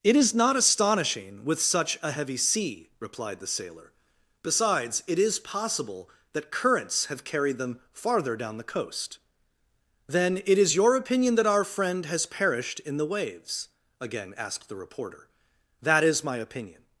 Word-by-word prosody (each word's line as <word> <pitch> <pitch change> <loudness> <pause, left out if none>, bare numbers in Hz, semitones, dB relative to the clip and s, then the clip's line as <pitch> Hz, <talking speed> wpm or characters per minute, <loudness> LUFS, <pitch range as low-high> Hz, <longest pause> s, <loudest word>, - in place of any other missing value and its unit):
"It 215 +4 +6
is 270 -7 +6
not 235 +4 +4
astonishing, 150 - +3
with 160 +2 -1
such 165 -3 +2
a 155 - -3
heavy 145 -3 -6
sea," 205 - +1
replied - - -10
the - - -14
sailor. - - -6 0.5
"Besides, 120 - +1
it 170 +1 -2
is 210 0 +3
possible 210 - -5 0.2
that 150 0 -6
currents 245 +2 +1
have 145 -3 -9
carried 140 -4 -2
them 125 -2 -6
farther 230 - -1
down 110 -2 -8
the 115 - -11
coast." - - -6 0.9
"Then, 180 +2 +1
it 195 -1 +4
is 195 -6 +6
your 230 +7 +6
opinion 255 -1 +2
that 225 -1 +4
our 205 -1 +4
friend 185 -3 -3
has 165 0 0
perished 125 -11 -2
in 145 -1 -7
the 150 - -1
waves?" 150 - -5 0.3
again - - -9
asked - - -7
the - - -11
reporter. - - -12 0.6
"That 155 0 +5
is 155 -1 +4
my 135 -4 -4
opinion." 110 -5 -11
175 Hz, 160 wpm, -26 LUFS, 135-215 Hz, 0.9 s, It